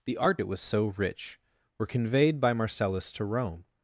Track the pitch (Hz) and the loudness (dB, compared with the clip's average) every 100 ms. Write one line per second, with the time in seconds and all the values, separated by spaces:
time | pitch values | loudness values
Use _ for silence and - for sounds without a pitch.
0 | - 117 190 180 98 95 - 107 107 98 | -4 2 2 2 -2 -4 0 2 2 0
1 | 95 - - - _ _ _ _ 107 123 | -2 -2 -16 -18 _ _ _ _ -2 0
2 | 113 131 151 151 127 117 110 - 101 95 | 2 4 4 4 2 2 -2 0 0 0
3 | - - 104 117 113 85 - _ | -6 -6 -4 -2 -2 -6 -16 _